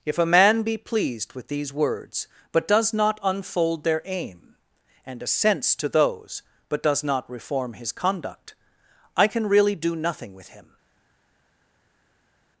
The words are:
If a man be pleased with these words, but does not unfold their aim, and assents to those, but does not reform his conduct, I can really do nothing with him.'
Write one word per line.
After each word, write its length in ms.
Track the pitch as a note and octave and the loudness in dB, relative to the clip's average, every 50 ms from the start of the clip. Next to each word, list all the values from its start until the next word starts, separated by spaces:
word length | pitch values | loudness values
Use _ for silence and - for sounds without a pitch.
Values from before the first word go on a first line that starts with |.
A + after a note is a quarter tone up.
| _ | _
If 120 | D3+ D3 | -4 0
a 80 | - E3+ | 0 2
man 380 | E3 F3 F3+ F#3+ G#3 A3 A3+ G#3+ | 4 6 6 6 6 4 2 0
be 140 | A3+ A3+ | -2 -4
pleased 560 | - _ - A#3 A3 F3+ C#3 A#2+ A2 - _ - | -6 _ -4 -2 -2 -2 -2 -4 -6 -10 _ -10
with 140 | C3 A2+ | -14 -8
these 260 | - C#3+ C#3+ D3 C3 C3+ | -6 -6 -6 -6 -6 -2
words, 540 | C#3+ D3+ C3+ A#2 G2+ G#2 G#2 - - - _ _ - _ _ | 0 0 0 0 -4 -8 -8 -8 -8 -8 _ _ -20 _ _
but 160 | - E3 E3 | 0 0 4
does 260 | - G#3 A3 A3 G#3+ - | 4 2 4 4 0 0
not 260 | G#3+ G#3+ G#3+ G#3 - | 2 0 0 0 0
unfold 640 | G3 F#3+ F#3+ G3 F#3+ - - F#3 E3 E3 E3 D#3 D3 | -2 -2 -2 -2 -6 -4 0 0 2 2 0 0 0
their 180 | E3 D#3+ D#3+ - | 0 0 0 -2
aim, 500 | F#3+ F#3 F#3 D3 G#2+ F2+ E2+ - _ _ _ _ _ _ _ _ _ _ _ _ | -6 -6 -6 -6 -8 -10 -16 -20 _ _ _ _ _ _ _ _ _ _ _ _
and 160 | C3 C3 A#2 | -14 -12 -8
assents 540 | A#2 - - - - G#3+ G3 D3 - - - | -6 -4 -2 2 2 2 2 2 0 -2 -2
to 140 | - - C#3 | 0 -2 2
those, 520 | - D#3 D3 B2 G2 F#2 - - - - _ _ _ _ _ _ | 4 4 4 4 0 -6 -14 -14 -14 -14 _ _ _ _ _ _
but 140 | D3 D3+ - | -6 0 0
does 200 | D3+ C#3+ C#3 - | 0 0 0 0
not 260 | D3 C#3 C3 - - | -2 -2 -2 -2 -6
reform 440 | B2 B2 - - D3 C3+ B2+ B2 A2+ | -12 -12 -8 -4 -4 -4 -4 -4 -8
his 180 | G2 A#2+ - | -8 -10 -10
conduct, 640 | - - - F#3 G3+ F3+ C3 F#2+ - _ _ - - _ _ _ _ _ _ _ _ _ _ _ _ | -6 0 0 0 0 0 -6 -10 -12 _ _ -20 -20 _ _ _ _ _ _ _ _ _ _ _ _
I 120 | - G3 | 2 2
can 200 | G#3+ - A#3 A3 | 2 2 -2 0
really 280 | G#3 G3+ G#3 G3+ G3+ G3+ | 4 4 4 4 4 0
do 200 | D#3+ D#3 E3+ E3+ | -2 -2 -2 -2
nothing 380 | D#3+ D#3 E3+ D#3 - B2+ G2+ F#2+ | -2 -4 -4 -4 -6 -12 -14 -14
with 160 | F#2+ F#2 - | -16 -18 -18
him.' 220 | - G#2 - _ _ _ _ _ _ _ _ _ _ _ _ _ _ _ _ _ _ _ _ _ _ _ _ _ _ _ _ _ _ _ _ _ _ _ _ _ _ _ | -20 -20 -20 _ _ _ _ _ _ _ _ _ _ _ _ _ _ _ _ _ _ _ _ _ _ _ _ _ _ _ _ _ _ _ _ _ _ _ _ _ _ _